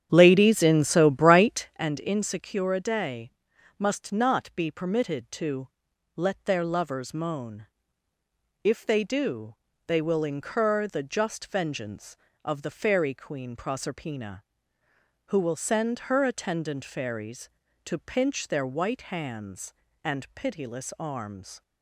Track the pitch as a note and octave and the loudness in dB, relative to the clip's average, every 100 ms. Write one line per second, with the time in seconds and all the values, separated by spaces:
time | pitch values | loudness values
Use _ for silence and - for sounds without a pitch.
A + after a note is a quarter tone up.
0 | _ D#3+ F3+ F#3 G#3+ G#3+ D#3+ D#3 D3 F3 | _ 10 10 10 6 6 6 6 4 6
1 | D#3 C3 D#3+ F3 G#3+ - - - D#3 D3 | 6 8 8 10 8 0 -12 -8 -6 -4
2 | - G#3 G3 F#3+ - G#3 F#3 F#3 G#3 A3 | -4 -4 -4 -8 -6 -4 -2 -2 -2 -4
3 | E3 A#2+ A#2 _ _ _ _ _ G3+ G3+ | -4 -8 -14 _ _ _ _ _ -2 -2
4 | - G3+ B3+ A3 - - D#3+ - F3+ A3 | -6 0 2 0 -4 -6 -6 -6 -4 -2
5 | B3 C#3+ A#2 - D#3+ C3+ C3 _ _ _ | -2 -6 -8 -8 -6 -6 -10 _ _ _
6 | _ - F#3 F#3+ - F#3 E3+ E3+ E3+ C3 | _ -4 -4 -2 -2 -2 0 -2 -2 -6
7 | B2 D#3 E3 D#3 A#2 G#2 G#2+ _ _ _ | -8 -6 -6 -6 -10 -14 -18 _ _ _
8 | _ _ _ _ _ _ G3 A3+ - G#3+ | _ _ _ _ _ _ -2 0 0 -2
9 | G#3 C4+ B3+ A#2 A2 - _ _ - E3 | 0 -2 -2 -4 -12 -18 _ _ -2 -2
10 | D#3 D#3+ D3+ C#3+ - A#3 A3 G#3 G#3 D#3 | 0 0 -2 -6 -6 0 0 0 -2 -6
11 | C#3+ G#3+ G#3+ - - G3+ D#3+ C3+ G#2+ G2 | -4 -2 -2 -6 -6 -4 -2 -6 -10 -12
12 | - - _ _ - D3 D3 - G#3+ G3 | -16 -20 _ _ -8 -6 -8 -4 0 2
13 | D3 B2+ - C#3+ B2 A#2+ - C3+ - - | 0 -4 -12 -12 -10 -10 -8 -6 -6 -8
14 | E3 C#3+ G#2+ G2 _ _ _ _ _ _ | -10 -8 -10 -12 _ _ _ _ _ _
15 | _ _ _ G3+ E3+ D#3+ - A3 A#3 A#3+ | _ _ _ 0 0 -4 -2 0 0 -4
16 | - C4 C4+ - - E3 D#3 C#3 - - | -2 0 0 -2 -6 -4 -4 -8 -8 -8
17 | B2+ A2+ G#2+ B2 - _ _ _ - E3 | -6 -6 -10 -14 -20 _ _ _ -8 -8
18 | - C4 C4+ - - D3+ C3 C#3+ F#3+ B3+ | -2 0 0 -2 -4 -4 -2 -2 -4 -4
19 | - F3 C#3+ A2 G2+ F#2+ - _ _ _ | -8 -8 -6 -8 -12 -14 -18 _ _ _
20 | D#3+ C#3 - - C4+ E3 B2+ A#2+ - - | -6 -6 -10 -8 -8 -8 -10 -10 -12 -10
21 | D#3+ C3 G#2 G2 F#2 - _ _ | -8 -8 -8 -12 -16 -20 _ _